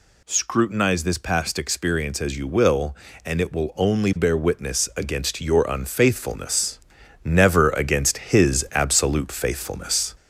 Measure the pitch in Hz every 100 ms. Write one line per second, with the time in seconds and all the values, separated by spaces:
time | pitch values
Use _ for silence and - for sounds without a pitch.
0 | _ _ - - - 117 117 104 98 90
1 | 82 85 - 85 78 - 78 - 87 82
2 | 73 67 73 69 69 92 107 71 73 -
3 | - - 80 82 87 82 78 - 98 107
4 | 104 85 85 82 82 - 69 - - -
5 | 73 71 71 - 82 82 - 69 67 -
6 | 127 117 65 52 50 - - - _ _
7 | - - - 85 95 85 76 - 71 71
8 | 71 - - 113 76 67 - 73 71 -
9 | 71 73 67 - 62 - - - - -
10 | - -